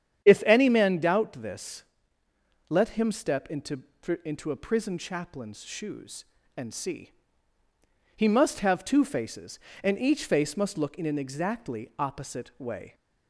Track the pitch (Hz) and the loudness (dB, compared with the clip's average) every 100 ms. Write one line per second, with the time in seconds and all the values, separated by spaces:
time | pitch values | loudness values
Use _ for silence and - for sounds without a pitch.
0 | _ _ 202 196 - 226 269 233 196 180 | _ _ 8 8 6 6 8 6 4 2
1 | 170 196 220 131 107 92 - - _ _ | 2 2 0 -8 -10 -10 -12 -16 _ _
2 | _ _ _ _ _ _ _ 165 220 - | _ _ _ _ _ _ _ 0 2 0
3 | 226 202 - 139 - 151 - 139 - _ | -2 -2 -2 -2 -4 -10 -6 -10 -10 _
4 | - 170 156 151 156 135 - 226 208 175 | -4 -4 -4 -8 -6 -8 -2 -2 -2 -8
5 | - 175 175 135 110 104 - - 214 120 | -6 -10 -10 -12 -12 -14 -14 -12 -10 -12
6 | 101 - - _ _ - 117 - 190 135 | -14 -18 -18 _ _ -12 -10 -8 -8 -8
7 | - _ _ _ _ _ _ _ _ _ | -14 _ _ _ _ _ _ _ _ _
8 | _ - 214 220 302 - 202 180 - 277 | _ 2 4 6 4 2 0 0 2 2
9 | 277 131 110 - 85 - - - 196 202 | 2 -2 -6 -10 -16 -18 -20 -4 -2 0
10 | 254 302 - 151 147 - 202 165 143 - | 0 0 2 0 2 -2 -4 -2 -6 -4
11 | 160 147 131 139 180 233 - 113 117 - | -4 -4 -6 -4 -4 -4 -8 -8 -10 -6
12 | 139 139 135 127 120 _ 120 101 - _ | -6 -6 -10 -10 -12 _ -8 -8 -12 _
13 | _ _ | _ _